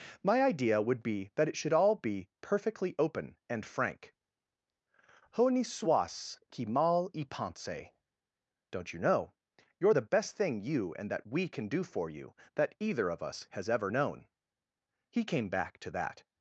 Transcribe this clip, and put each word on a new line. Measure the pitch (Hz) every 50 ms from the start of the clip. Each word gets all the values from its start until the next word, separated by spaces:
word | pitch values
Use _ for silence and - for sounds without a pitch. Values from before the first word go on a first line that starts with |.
| - - - _ -
My | 185 226 254
idea | 269 269 202 135 127 110 107 107
would | 107 113 127 117 -
be | 117 107 98 98 101 _
that | - 156
it | - -
should | - - 156 160
all | 156 185 208 220
be | 180 - 113 101 98 90 _ _ _
perfectly | - - 202 202 - 226 220 - 190 185 -
open | - 151 160 - 107 78 64 - _ _
and | - 120 110 104
frank. | - - - 127 98 76 _ - - _ _ _ _ _ _ _ _ _ _ _ _ _ _ _ _ _ _ _ _ - - _ _ -
Honi | - 240 262 254 254 240
soit | - - - - 160 151 113 87 - - - - - - _ _ _
qui | - - 120
mal | 104 113 139 156 170 175 175 180 190 -
y | 156 143 -
pense, | - - 117 92 92 - - 101 87 71 - - _ _ _ _ _ _ _ _ _ _ _ _ _ _ _ _
don't | - 92 87 - -
you | 85
know? | 101 160 190 117 87 - _ _ _ _ _ - _ _ _ _
You're | 165 208
the | - 139
best | 113 - - 214 208 - -
thing | - 208 175 120 104
you | 95 135 160 127 98 87 -
and | - 104 101
that | 101 - -
we | 104 120 175 190 165
can | - - 110 101
do | 98 190
for | 180 - - 98 85 80
you | 76 71 67 62 _ _ - _ _
that | - 151 - - _
either | 214 220 185 120 98 87
of | 85 80
us | 80 71 67 - - _
has | - 107 92 107
ever | 117 117 104 95
known," | 107 135 143 107 - 65 - _ _ _ _ _ _ _ _ _ _ _ _ _ _ _ _ _
he | - 240 220
came | - 180 135 110 90
back | 92 92 87 - _ -
to | - -
that. | 78 90 85 - - - _ _ _ _